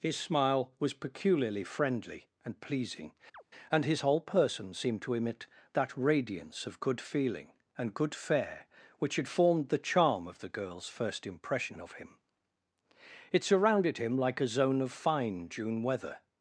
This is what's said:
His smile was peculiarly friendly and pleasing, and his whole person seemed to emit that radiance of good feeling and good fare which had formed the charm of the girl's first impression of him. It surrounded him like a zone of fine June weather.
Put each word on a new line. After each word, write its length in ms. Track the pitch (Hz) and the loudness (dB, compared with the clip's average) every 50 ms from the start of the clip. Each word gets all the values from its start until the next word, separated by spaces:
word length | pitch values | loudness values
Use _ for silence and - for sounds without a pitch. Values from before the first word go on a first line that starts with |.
His 160 | - 160 151 | -2 -2 -2
smile 560 | - - - 170 147 135 135 135 135 127 - _ _ | -4 -4 0 2 4 4 4 4 2 0 -2 _ _
was 160 | 143 135 - | -2 -2 -2
peculiarly 680 | _ - 143 - - - 196 185 147 127 110 104 101 92 | _ -10 -10 -10 0 2 4 4 4 2 0 -2 -4 -6
friendly 640 | - - - 147 135 127 110 - 87 82 82 - _ _ _ _ | -6 -2 0 0 2 2 -2 -4 -8 -12 -14 -16 _ _ _ _
and 160 | 123 107 _ | -10 -10 _
pleasing, 540 | - - 147 131 120 95 - - 78 76 _ _ - - - - - _ - - - - | -6 -4 -4 -4 -2 -6 -8 -10 -12 -14 _ _ -20 -20 -20 -20 -20 _ -20 -20 -4 0
and 140 | 160 160 147 | 0 2 2
his 160 | 147 160 - | 2 0 2
whole 220 | - 139 143 165 | 4 4 4 4
person 520 | 165 - - 190 151 120 - - 101 95 87 | 2 2 4 4 4 4 2 -6 -10 -10 -10
seemed 280 | - - 127 113 101 | -2 0 0 0 0
to 120 | - 123 120 | -2 -2 -2
emit 340 | 117 117 117 113 _ - _ - - - _ - | 0 0 -2 -4 _ -14 _ -20 -20 -20 _ 0
that 240 | 147 135 - - | 0 0 0 -2
radiance 680 | 135 127 143 156 147 123 113 98 85 78 80 - - - | 0 2 2 2 2 0 -2 -8 -8 -10 -12 -12 -10 -10
of 160 | 113 - _ | -10 -8 _
good 220 | - 135 127 120 | -2 -2 -2 -2
feeling 520 | - - - 147 139 123 98 76 71 - _ _ _ _ _ | -6 -4 -2 0 0 0 -2 -4 -10 -16 _ _ _ _ _
and 180 | - 123 110 101 | -6 -6 -6 -2
good 200 | - 151 156 - | -2 -2 -2 -2
fare 540 | - - - 160 135 104 82 78 - - _ _ - - - _ _ | -10 -2 0 0 0 0 -2 -8 -14 -16 _ _ -20 -20 -20 _ _
which 160 | 151 143 - | -4 -2 -2
had 120 | - 135 | -2 -4
formed 420 | - - - 175 175 170 165 147 - | -2 2 4 4 6 6 2 2 0
the 100 | 156 143 | -2 -2
charm 480 | - - - 185 170 147 117 92 85 | -2 2 4 6 6 6 4 0 -4
of 100 | 87 90 | -10 -12
the 120 | - - - | -12 -12 -10
girl's 380 | - 107 101 92 87 90 - | -8 -8 -8 -8 -8 -12 -12
first 380 | - - - 120 104 - - - | -14 -6 -4 -4 -4 -4 -6 -10
impression 540 | 104 87 80 - - 139 123 - - - 82 | -10 -12 -10 -6 -4 -4 -4 -4 -6 -8 -12
of 140 | 85 - - | -14 -16 -16
him. 260 | - - - - _ _ _ _ _ _ _ _ _ _ _ _ _ _ _ _ _ - - - - - - | -18 -18 -18 -20 _ _ _ _ _ _ _ _ _ _ _ _ _ _ _ _ _ -20 -20 -20 -20 -8 0
It 120 | - 175 - | 0 0 4
surrounded 540 | - 202 185 196 220 220 202 180 165 135 | 4 4 6 6 6 6 6 4 2 0
him 180 | - 117 113 123 | 0 -2 0 0
like 240 | 131 127 127 123 - | 2 2 0 2 0
a 60 | 143 | -2
zone 340 | 120 110 131 135 135 135 135 | 0 2 2 4 4 4 2
of 120 | 131 127 | 0 -2
fine 580 | - - - 160 156 147 123 110 95 87 85 82 | -6 -2 -2 0 0 2 0 -2 -4 -4 -8 -8
June 320 | - 113 107 110 113 113 | -8 -6 -4 -2 -2 -2
weather. 380 | 113 127 131 123 - - - - _ _ _ _ | 0 -2 -2 -2 -4 -10 -12 -14 _ _ _ _